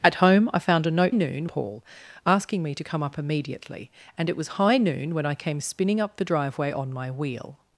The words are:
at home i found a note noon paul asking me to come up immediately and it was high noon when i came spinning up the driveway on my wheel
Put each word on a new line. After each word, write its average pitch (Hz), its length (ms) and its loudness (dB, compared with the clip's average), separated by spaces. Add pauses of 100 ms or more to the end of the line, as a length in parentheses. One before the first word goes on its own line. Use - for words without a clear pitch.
at 175 120 6
home 196 360 6
i - 60 0
found 170 300 2
a 165 40 2
note 180 240 2
noon 156 340 0
paul 113 380 -6 (420)
asking 196 380 2
me 147 100 -4
to 156 100 -8
come 151 200 -4
up 143 160 -6
immediately 147 720 -6 (260)
and 165 100 -2
it - 80 -2
was 156 120 -6 (120)
high 214 200 4
noon 156 340 0
when 151 120 -2
i 147 100 -2
came 147 260 -6
spinning 202 400 -2
up 208 160 -6
the 196 80 -2
driveway 143 460 -2
on 135 200 -6
my 127 200 -8
wheel 135 480 -8 (180)